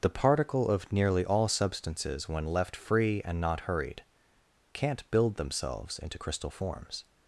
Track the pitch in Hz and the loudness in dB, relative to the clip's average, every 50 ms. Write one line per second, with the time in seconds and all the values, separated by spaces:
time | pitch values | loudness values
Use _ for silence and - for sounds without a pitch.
0 | - 92 - - - 131 147 151 147 - - 131 120 104 104 95 - - 104 101 | 2 0 0 4 4 4 4 4 2 0 0 0 2 4 2 0 0 0 2 4
1 | 101 98 92 90 92 92 98 107 110 104 - - 101 95 - - - - 80 - | 4 4 4 2 2 4 4 4 4 2 2 0 0 0 0 -4 -8 -8 -6 -6
2 | - - 67 - - - 80 78 78 78 85 90 92 - - - - - 110 113 | -4 -4 -4 -6 -4 -4 -2 -2 -2 0 0 0 0 0 -6 -16 -2 2 2 4
3 | 113 110 104 101 - 85 85 85 85 82 82 82 - - 90 80 69 62 - - | 4 2 0 -2 -2 -4 -2 0 0 0 -2 -2 -2 -2 -2 -2 -2 -4 -8 -14
4 | - _ _ _ _ _ _ _ _ _ _ _ _ _ _ - - 147 139 - | -18 _ _ _ _ _ _ _ _ _ _ _ _ _ _ -4 -2 -2 -2 -4
5 | - _ - 110 117 117 101 - 76 69 - - - 65 62 52 - - - - | -6 _ 2 4 4 4 2 -2 -6 -4 -4 -4 -4 -4 -6 -6 -8 -10 -10 -10
6 | - 78 - - - - 76 - - 76 - - 95 92 - - - - - - | -8 -10 -10 -8 -6 -6 -6 -6 -6 -10 -6 -6 -6 -6 -6 -8 -12 -12 -14 -14
7 | - _ _ _ _ | -14 _ _ _ _